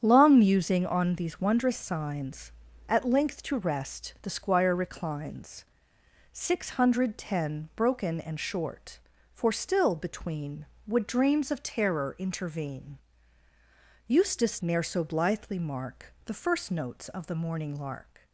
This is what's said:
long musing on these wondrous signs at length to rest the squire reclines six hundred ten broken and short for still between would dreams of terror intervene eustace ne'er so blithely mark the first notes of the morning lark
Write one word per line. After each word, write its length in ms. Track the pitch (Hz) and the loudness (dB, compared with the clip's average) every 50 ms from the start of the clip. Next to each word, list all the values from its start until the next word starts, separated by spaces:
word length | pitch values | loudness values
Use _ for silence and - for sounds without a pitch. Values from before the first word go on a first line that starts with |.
| - | 6
long 360 | 214 240 262 294 302 285 247 | 8 8 10 10 10 10 10
musing 440 | 214 190 196 190 170 - 185 180 180 | 10 8 6 4 2 2 0 0 0
on 300 | - - 180 180 180 175 | 0 0 0 2 0 0
these 260 | 165 170 165 - - | -2 -4 -6 -4 -2
wondrous 380 | 185 202 220 240 254 254 233 | 0 0 2 2 2 0 -2
signs 760 | - - - 180 160 151 147 143 143 139 135 131 - - - - - - - - - - - | -2 -6 -6 -6 -4 -4 -4 -6 -6 -6 -8 -10 -12 -16 -18 -20 -20 -20 -20 -20 -20 -4 0
at 180 | 220 240 - | 0 2 2
length 360 | 247 240 277 302 294 - - - | 4 2 2 2 0 -4 -8 -6
to 140 | - 294 | -4 -4
rest 580 | 233 170 175 147 139 135 - - - - - - - - | -2 0 -2 -2 -2 -4 -8 -12 -12 -14 -14 -16 -10 -10
the 80 | 196 | -8
squire 420 | - - - - - 180 185 185 180 | -8 -6 -2 2 2 4 4 2 2
reclines 880 | 180 185 - - - - 160 151 147 156 165 - 131 - - - - - _ _ _ _ _ _ _ _ _ _ _ _ - _ | 0 -2 -6 -6 -8 -6 -6 -6 -6 -8 -10 -10 -12 -14 -14 -18 -20 -20 _ _ _ _ _ _ _ _ _ _ _ _ -20 _
six 380 | - - - 349 359 - - | -10 -2 -2 -2 -2 -2 -8
hundred 480 | - - 247 247 233 240 254 233 208 - | 0 4 4 4 4 4 0 0 -2 -8
ten 500 | - - 202 175 160 147 151 151 156 156 _ | -8 -2 -2 0 0 0 -4 -6 -8 -10 _
broken 440 | - 226 247 262 - 202 170 165 165 | 0 2 2 2 0 -2 -2 -2 -4
and 200 | - 160 156 147 | -4 -6 -8 -6
short 580 | - - - 185 160 135 - - _ - - - _ _ _ _ _ _ _ | -6 -6 -4 -4 -4 -4 -6 -10 _ -20 -20 -20 _ _ _ _ _ _ _
for 160 | - - 226 | 0 0 0
still 420 | 214 - - - 370 392 359 233 170 | 0 0 -4 0 2 4 4 2 2
between 720 | 156 - 160 - - - 175 156 151 147 143 147 151 147 - - - - | 0 -6 -8 -8 -8 -8 -6 -6 -6 -6 -8 -8 -10 -12 -16 -20 -20 -8
would 180 | 208 214 240 208 | -2 0 0 0
dreams 460 | - - 240 269 277 294 302 277 - | 0 0 2 2 4 2 2 0 -2
of 100 | 294 240 | -4 -6
terror 540 | - - - - 214 196 170 151 139 139 - | -6 -8 -4 0 0 0 0 0 -2 -4 -4
intervene 800 | - 190 190 175 - 185 170 147 165 151 143 135 131 135 139 143 - _ _ _ _ _ _ _ _ _ _ _ _ _ _ _ _ _ _ _ _ _ | -6 -6 -6 -4 -4 -8 -6 -6 -6 -6 -6 -8 -10 -14 -16 -18 -18 _ _ _ _ _ _ _ _ _ _ _ _ _ _ _ _ _ _ _ _ _
eustace 520 | - 233 320 403 - - - 233 220 - - | 2 4 4 4 2 0 0 -2 -2 -2 -4
ne'er 200 | 180 170 170 170 | -2 0 0 0
so 220 | 160 - - 185 160 | 0 0 -2 -4 -2
blithely 540 | 151 160 160 165 185 220 214 - - 202 185 | 0 0 0 2 2 0 -2 -4 -8 -6 -6
mark 560 | 170 151 139 127 131 - - - - - - _ - | -4 -4 -4 -6 -8 -8 -10 -14 -20 -20 -20 _ -10
the 80 | - | -10
first 400 | 214 - - 349 349 - - - | -10 -4 -2 -2 -2 -2 -4 -6
notes 380 | 185 165 135 123 - - - - | -4 -4 -4 -6 -8 -12 -16 -12
of 160 | - 185 160 | -12 -12 -8
the 100 | - 175 | -6 -6
morning 420 | 160 165 165 160 160 156 147 143 143 | -4 -4 -4 -4 -4 -6 -6 -6 -8
lark 440 | 143 139 127 - - _ _ - _ _ | -8 -8 -8 -10 -12 _ _ -20 _ _